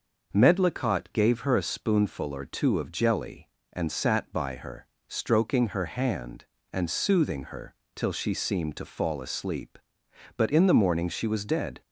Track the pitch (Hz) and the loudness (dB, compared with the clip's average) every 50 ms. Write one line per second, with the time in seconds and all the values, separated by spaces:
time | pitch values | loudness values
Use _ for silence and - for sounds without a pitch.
0 | _ _ _ _ _ _ - 101 113 151 175 180 185 175 - - - 117 98 87 | _ _ _ _ _ _ 2 6 6 6 6 6 2 0 0 -2 -2 0 0 -2
1 | - - _ 113 104 117 123 117 - 139 127 101 90 - - - _ 113 107 104 | -4 -4 _ 2 2 2 2 0 0 0 0 2 0 -2 -8 -4 _ 0 2 2
2 | 104 95 - - 80 73 69 69 69 - - - 147 135 104 82 71 82 80 - | 2 0 -2 -6 -6 -6 -6 -8 -8 -10 -6 -2 0 2 2 0 -2 -4 -4 0
3 | 113 113 110 80 62 57 53 - - _ _ _ _ _ _ - 85 78 - - | 0 2 2 0 -4 -8 -12 -16 -20 _ _ _ _ _ _ -2 -2 -2 -2 0
4 | - 127 110 110 - _ - 82 71 67 65 62 - 67 60 55 - _ _ _ | 0 2 2 2 -2 _ -4 -4 -4 -4 -6 -8 -10 -10 -12 -12 -16 _ _ _
5 | _ _ - - - - 120 107 113 - - 123 120 101 - 101 90 87 - 123 | _ _ -12 -10 0 2 2 2 2 2 2 2 2 2 0 -2 -4 -4 -4 -2
6 | 131 127 98 69 60 60 57 57 - _ _ _ _ _ - 95 87 85 - - | -2 -2 -2 -2 -6 -10 -12 -14 -16 _ _ _ _ _ -2 -2 -2 -2 -2 -4
7 | - - 196 180 147 98 78 69 65 - - 62 55 53 _ _ _ _ _ - | 0 2 4 4 4 2 -2 -6 -6 -8 -10 -12 -12 -14 _ _ _ _ _ -4
8 | 113 101 90 - - 104 98 - - - 104 90 82 76 76 - 78 - - - | -4 -4 -4 -2 -4 -4 -4 -2 -2 -2 -2 0 -2 -2 -4 -6 -12 -12 -4 -4
9 | 92 82 78 69 65 - - - - 95 85 69 57 - _ - _ _ _ _ | -2 -2 -2 -4 -6 -8 -8 -6 -4 -4 -4 -4 -6 -10 _ -20 _ _ _ _
10 | _ _ _ - - - _ - 113 - 143 160 185 196 165 117 101 90 85 85 | _ _ _ -20 -20 -20 _ -2 0 4 4 4 6 6 6 6 6 6 4 2
11 | 87 87 - - - 107 107 104 101 107 156 165 104 71 64 - _ _ | 0 -2 -2 -4 -2 -2 -2 -2 -2 -2 -2 -2 -2 -6 -8 -12 _ _